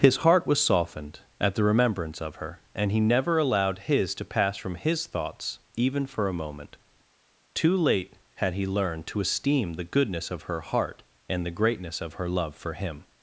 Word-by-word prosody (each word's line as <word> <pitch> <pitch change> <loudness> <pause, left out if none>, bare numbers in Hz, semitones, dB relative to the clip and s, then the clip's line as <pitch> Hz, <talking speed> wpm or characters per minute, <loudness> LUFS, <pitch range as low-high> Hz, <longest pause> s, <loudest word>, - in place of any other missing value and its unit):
His 135 -2 +9
heart 170 +2 +7
was 145 -1 +4
softened 85 - +1 0.2
at 100 -2 +2
the 105 - +1
remembrance 105 -8 +2
of 80 -1 -7
her, - - -9
and 105 0 0
he 110 - +3
never 130 +9 +3
allowed 100 -11 +2
his 95 - +1
to - - -6
pass 100 0 0
from 90 -2 -6
his 165 - -1
thoughts - - -5 0.2
even 135 +3 +1
for 105 -7 -1
a - - -2
moment. 75 -3 -8 0.8
Too 165 +4 +3
late 145 - +2 0.2
had 95 - 0
he 100 +1 -2
learned 95 -5 -2
to 105 - -4
esteem 110 +1 +1
the 90 - -5
goodness 90 -4 0
of - - -6
her - - -4
heart - - -2 0.3
and 90 -2 -1
the 85 - -3
greatness 90 -3 0
of 80 -1 -6
her 90 +1 -4
love 85 -4 -2
for 80 -1 -7
him. 80 -4 -7
95 Hz, 195 wpm, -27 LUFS, 85-125 Hz, 0.8 s, His